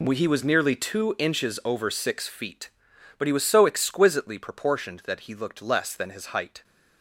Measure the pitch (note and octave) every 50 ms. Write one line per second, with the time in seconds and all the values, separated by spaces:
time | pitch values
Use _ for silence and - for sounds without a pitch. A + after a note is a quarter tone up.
0 | E3+ D#3 C3+ C3 F3 E3 D3 C3+ A#2+ C#3+ D#3 D#3+ D3 C#3 B2+ - - - - G#3+
1 | A3 A3 - - D3 D#3+ D#3 - C3+ A#2 G#2 - - A#2+ B2 A2+ A2 G#2 - -
2 | - B2 - - - - - - A#2+ F#2+ - _ - - _ _ _ _ _ _
3 | - - - _ C#3+ D3 C#3+ C#3 - - - G#3+ G#3 D#3 - - - - - E3
4 | G3 F#3+ D3+ C3+ - - G#2+ G2 - - - - - C#3+ C#3+ C3+ - G2 F2+ F2+
5 | - - F#2+ - - - A2 G#2 A2 G2 - - G2+ A2+ B2 G2 F2+ - - -
6 | F#2 F#2+ F#2 G2 - - - G#2 F2 - _ - _ _ _ _ _ _ _ _